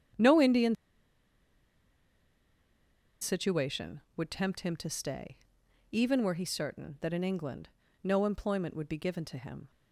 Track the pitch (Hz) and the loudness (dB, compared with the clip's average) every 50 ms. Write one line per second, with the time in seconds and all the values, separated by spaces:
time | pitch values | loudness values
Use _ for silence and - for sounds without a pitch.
0 | _ _ - - 214 262 302 330 277 254 247 247 233 233 220 - _ _ _ _ | _ _ 0 6 8 8 10 10 8 8 6 6 4 4 2 -2 _ _ _ _
1 | _ _ _ _ _ _ _ _ _ _ _ _ _ _ _ _ _ _ _ _ | _ _ _ _ _ _ _ _ _ _ _ _ _ _ _ _ _ _ _ _
2 | _ _ _ _ _ _ _ _ _ _ _ _ _ _ _ _ _ _ _ _ | _ _ _ _ _ _ _ _ _ _ _ _ _ _ _ _ _ _ _ _
3 | _ _ _ _ - - 190 175 - 202 180 160 135 143 - - 82 82 - 147 | _ _ _ _ -4 -4 -4 0 0 0 2 2 0 0 -2 -6 -8 -8 -12 -14
4 | _ _ _ - 165 - - - 196 190 185 - - 180 170 - - 165 - - | _ _ _ -6 -6 -6 -2 -2 -2 -2 -2 -4 -6 -6 -6 -4 -6 -8 -8 -6
5 | - 147 135 127 - - - _ _ _ _ _ _ _ _ _ _ _ - 220 | -6 -6 -6 -6 -10 -14 -18 _ _ _ _ _ _ _ _ _ _ _ 0 0
6 | 240 240 277 262 226 190 175 165 185 - - - 156 131 - - - - 143 - | 2 2 2 2 2 0 0 -2 -4 -6 -4 -4 -6 -6 -6 -10 -14 -14 -10 -6
7 | - 165 170 175 185 190 190 175 156 135 117 - 82 - _ _ _ _ _ _ | -4 -4 -2 -2 -2 -2 -2 -4 -6 -8 -8 -10 -14 -18 _ _ _ _ _ _
8 | - 185 196 196 202 208 202 - - 208 202 196 180 151 - 156 156 - 160 151 | -2 0 2 2 2 0 -2 -2 -2 -2 -2 -2 -2 -4 -6 -8 -6 -6 -6 -4
9 | - 180 175 175 156 - - 127 - - 135 135 139 - _ _ _ _ | -4 -4 -4 -4 -8 -8 -10 -12 -12 -12 -14 -14 -16 -18 _ _ _ _